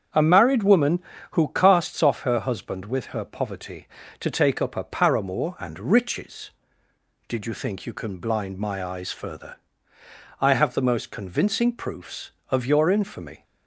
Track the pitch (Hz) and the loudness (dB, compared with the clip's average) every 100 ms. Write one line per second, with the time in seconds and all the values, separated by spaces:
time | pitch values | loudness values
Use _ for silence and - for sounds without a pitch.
0 | _ 156 156 180 247 269 196 185 143 175 | _ 2 6 6 6 4 4 6 4 0
1 | - - - - 151 - 190 175 - - | -4 -20 -4 0 0 4 6 6 2 2
2 | 151 - 135 120 98 110 - 95 101 127 | 2 2 0 0 0 -4 -4 -8 -4 -6
3 | - 120 101 - 120 95 - 85 - - | -4 -8 -8 -6 -6 -6 -10 -14 -16 -20
4 | - - 156 - 147 - 135 - - - | -20 -6 -6 2 2 2 -4 -4 -8 0
5 | 175 123 98 95 156 170 85 80 113 233 | 2 2 0 -4 -4 -6 -10 -8 2 2
6 | 240 - - - - _ _ _ _ _ | 2 -10 -10 -16 -18 _ _ _ _ _
7 | _ _ _ 117 113 107 127 98 - - | _ _ _ -6 -4 -6 -6 -6 -8 -8
8 | 110 92 113 110 98 95 104 98 90 92 | -8 -6 -2 -2 -2 -4 -4 -4 -6 -6
9 | 92 - 95 76 - - _ _ _ _ | -8 -8 -10 -10 -14 -18 _ _ _ _
10 | - - - - 139 127 139 139 127 120 | -20 -20 -20 0 2 4 2 2 0 0
11 | - - 95 92 208 - 240 233 123 87 | -4 -10 -4 0 0 2 -2 -2 -8 -8
12 | - - - _ _ 131 123 147 160 208 | -12 -16 -16 _ _ -2 2 2 4 2
13 | 202 - 76 82 _ _ | -2 -6 -12 -14 _ _